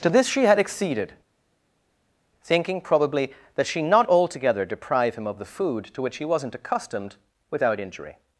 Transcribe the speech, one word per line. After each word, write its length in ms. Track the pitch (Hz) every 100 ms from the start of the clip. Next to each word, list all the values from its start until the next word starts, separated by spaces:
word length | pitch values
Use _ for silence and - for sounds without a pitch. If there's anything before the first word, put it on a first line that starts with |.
To 80 | 175
this 180 | 220 254
she 160 | 269
had 140 | 233 208
acceded, 560 | 196 - 190 117 - - _ _ _ _ _ _ _ _ _ _ _ _
thinking 380 | - 170 170 185
probably 520 | - 156 147 143 135 - _
that 120 | - 135
she 140 | 170
not 260 | 156 214 233
altogether 580 | 180 175 139 127 101
deprive 500 | 92 107 - 131 120
him 120 | 113 107
of 120 | 98
the 60 |
food 400 | 101 - 190 113 98
to 80 | -
which 160 | 127 -
he 80 |
wasn't 300 | 151 160 131
accustomed 600 | - - 240 - 104 98 - _ _ _
without 280 | 151 120 104
injury. 380 | 95 - 73 - _